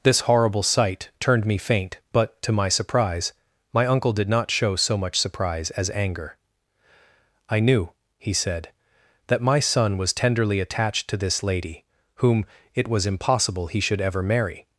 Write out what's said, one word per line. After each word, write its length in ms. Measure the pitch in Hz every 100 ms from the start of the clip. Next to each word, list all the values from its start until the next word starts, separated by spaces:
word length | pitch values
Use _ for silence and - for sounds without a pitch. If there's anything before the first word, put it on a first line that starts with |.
This 180 | 131 127
horrible 420 | - 120 113 104
sight 460 | - - 104 95 - _
turned 260 | - 120
me 120 | 107 101
faint, 420 | - 110 92 - _
but, 300 | 117 113 _
to 80 | -
my 160 | 107 98
surprise, 640 | - 110 127 104 85 - _ _ _ _
my 120 | 117 123
uncle 260 | 131 123
did 160 | 107 101
not 220 | 113 113
show 260 | - 110 95
so 200 | - 107
much 240 | 92 -
surprise 500 | - - 92 82 80
as 180 | - 98
anger. 480 | 104 98 85 78 - _ _ _ _ _ _ _ _ _ _ -
"I 100 | 110
knew," 320 | 113 127 85 _ _ _
he 140 | -
said, 380 | 92 - 85 - _ _ _ _ _ -
"that 140 | 120
my 180 | 123 143
son 380 | - 135 107 95
was 160 | 92
tenderly 460 | - 123 117 107 98
attached 480 | 92 - 110 - -
to 80 | 101
this 260 | 95 -
lady, 400 | 101 92 82 80 _ _ _ -
whom 300 | 123 113 101 - _
it 140 | - 117
was 180 | 110 101
impossible 600 | 95 - 127 - 90 85
he 140 | 107
should 200 | - 98
ever 220 | 95 92
marry. 440 | 92 120 98 71 _